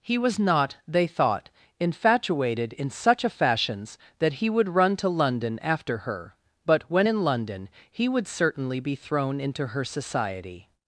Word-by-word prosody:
He 240 Hz, +1 st, -1 dB
was 240 Hz, -3 st, 0 dB
not, 155 Hz, -9 st, +3 dB
they 175 Hz, +2 st, +3 dB
thought, 165 Hz, 0 st, 0 dB, 0.3 s
infatuated 165 Hz, -, +1 dB
in 140 Hz, +2 st, -5 dB
such 235 Hz, -, +3 dB
a 240 Hz, -, +2 dB
fashions 110 Hz, -, 0 dB, 0.2 s
that 160 Hz, -2 st, +2 dB
he 225 Hz, +11 st, -1 dB
would 225 Hz, -2 st, +2 dB
run 185 Hz, +2 st, +4 dB
to 190 Hz, 0 st, 0 dB
London 125 Hz, -9 st, 0 dB
after 155 Hz, -6 st, -2 dB
her; 100 Hz, -6 st, -8 dB, 0.3 s
but, 160 Hz, 0 st, +3 dB
when 190 Hz, +5 st, +4 dB
in 215 Hz, -4 st, +2 dB
London, 110 Hz, -8 st, -2 dB, 0.2 s
he 235 Hz, +2 st, -1 dB
would 250 Hz, -5 st, 0 dB
certainly 135 Hz, -6 st, -1 dB
be 140 Hz, +2 st, -4 dB
thrown 140 Hz, 0 st, -2 dB
into 140 Hz, +1 st, -4 dB
her 135 Hz, +2 st, -4 dB
society. 95 Hz, -9 st, -6 dB
145 Hz, 165 wpm, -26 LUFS, 120-185 Hz, 0.3 s, run